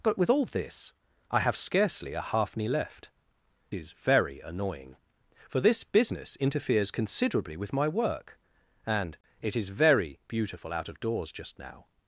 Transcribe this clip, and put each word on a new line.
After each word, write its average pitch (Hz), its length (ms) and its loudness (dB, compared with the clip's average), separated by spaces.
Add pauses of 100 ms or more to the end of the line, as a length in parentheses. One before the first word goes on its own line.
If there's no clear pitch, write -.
But - 140 2
with 180 120 4
all 277 160 4
this - 480 -6 (360)
I 120 100 2
have 110 160 2
scarcely - 580 -2
a 82 80 -4
halfpenny 110 460 -2
left. - 420 -4 (640)
Is 82 200 -8
very 85 480 2
annoying, 78 560 -6 (520)
for 131 120 -2
this 220 220 4
business - 540 0
interferes 127 540 2
considerably 110 680 -2
with 101 160 -6
my 143 160 0
work, 175 500 -4 (460)
and 101 320 0 (240)
it 110 160 -2
is 101 120 -2
very 104 580 4
beautiful 104 460 -2
out 82 160 -4
of - 120 -12
doors 110 320 -2
just - 260 -12
now. - 280 -16 (200)